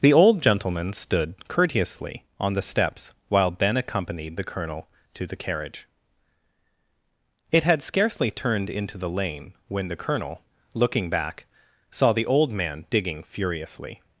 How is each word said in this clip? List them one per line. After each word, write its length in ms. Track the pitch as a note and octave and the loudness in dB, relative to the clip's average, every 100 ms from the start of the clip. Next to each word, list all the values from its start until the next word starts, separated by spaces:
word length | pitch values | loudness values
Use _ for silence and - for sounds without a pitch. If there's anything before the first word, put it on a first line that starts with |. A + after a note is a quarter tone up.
The 120 | C#3 | 8
old 280 | D3 G3+ G3+ | 8 8 6
gentleman 520 | B2 G2+ F#2+ F2 F2+ | 4 2 0 -2 -2
stood 540 | - - F2+ D#2+ F2+ - | -4 0 0 0 -6 -6
courteously 760 | - F3+ A2 F2+ - - - _ _ | 0 0 2 0 -2 -8 -12 _ _
on 140 | G2 | -2
the 100 | G2+ | 0
steps 480 | - - E2+ - - _ _ | 0 2 0 -2 -14 _ _
while 220 | G2 F#2 | 4 4
Ben 260 | F2+ G2+ B2 | 2 0 0
accompanied 580 | - G#2 F2+ E2+ D#2 | -2 -4 -4 -6 -6
the 80 | E2+ | -8
colonel 440 | - - D#2+ D#2 - _ _ | -8 -6 -6 -8 -12 _ _
to 140 | - F#2 | -12 -10
the 80 | |
carriage. 520 | F#2 - D#2+ D2 - - _ _ _ _ _ _ _ _ _ _ _ _ _ _ _ _ | -8 -6 -6 -6 -12 -20 _ _ _ _ _ _ _ _ _ _ _ _ _ _ _ _
It 120 | E3 | 2
had 200 | D#3 D#3 | 4 2
scarcely 480 | - - G#3+ - B2 | 2 0 -2 0 -4
turned 400 | - B2+ G#2+ G2 | -2 -2 0 -2
into 260 | G#2 G#2 F#2 | -4 -6 -6
the 120 | F2+ | -4
lane 440 | F#2 F#2 D2 C#2+ - _ | -2 -4 -6 -14 -20 _
when 220 | G2 F#2 | -6 -4
the 60 | |
colonel, 460 | E2+ - C#3+ D2 - _ _ _ | -6 -4 -4 -4 -10 _ _ _
looking 380 | A2+ A#2+ A2 F2 | 0 0 2 -2
back, 340 | E2 D#2+ - _ _ _ _ _ | -2 -4 -10 _ _ _ _ _
saw 220 | - B2+ | 2 4
the 120 | A2 | 4
old 260 | A2+ C#3 D3+ | 0 0 0
man 340 | G#2 E2+ D2+ D#2+ | -2 -4 -6 -2
digging 320 | A2 F2+ D#2 | -2 -2 -8
furiously. 800 | - - F#2 E2 D#2 - - - _ _ | -12 -4 -4 -4 -6 -10 -12 -14 _ _